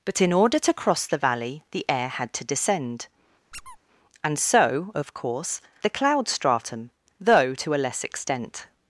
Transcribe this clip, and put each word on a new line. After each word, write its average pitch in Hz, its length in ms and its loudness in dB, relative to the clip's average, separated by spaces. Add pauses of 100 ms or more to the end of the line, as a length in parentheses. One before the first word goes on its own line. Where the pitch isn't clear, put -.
But - 180 -2
in 180 120 4
order 226 260 4
to 320 140 2
cross - 320 0
the 156 140 -2
valley 123 500 -2
the 185 180 -6
air 127 200 0
had 123 260 -6
to - 100 -8
descend, 131 600 -2 (1160)
and 151 160 -2
so, 170 560 2
of - 200 -6
course, 131 480 -6 (180)
the - 160 -2
cloud 277 320 0
stratum, 120 640 -2 (260)
though 160 360 6
to 147 240 -2
a 139 80 0
less 127 200 -4
extent. - 640 -6 (240)